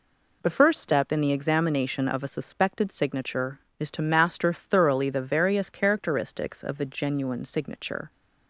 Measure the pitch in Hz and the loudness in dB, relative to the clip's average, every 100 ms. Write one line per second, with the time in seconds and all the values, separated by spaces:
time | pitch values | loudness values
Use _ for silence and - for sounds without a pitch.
0 | _ _ _ _ 175 - 294 311 - 143 | _ _ _ _ -4 6 4 4 0 2
1 | 139 151 143 139 143 156 165 143 131 - | 2 0 0 0 0 2 2 0 -2 -2
2 | 135 131 135 - - - 196 - 202 - | -2 -2 -4 -8 -10 -2 -2 0 -4 -2
3 | 143 135 - 131 131 139 _ _ 135 - | -2 -2 -4 -4 -4 -8 _ _ -6 -4
4 | 156 160 170 - 175 170 _ 196 160 135 | 2 4 4 2 -2 -2 _ 4 4 4
5 | 139 135 131 151 180 202 190 - 202 208 | 0 -2 -2 0 2 0 -4 -2 0 0
6 | - 139 - - - - - 147 139 - | 0 -2 -2 -6 -8 -6 -8 -6 -6 -4
7 | 143 143 135 120 131 160 143 - - - | -2 -2 -2 -4 -4 -6 -6 -10 -8 -8
8 | 156 _ _ _ | -10 _ _ _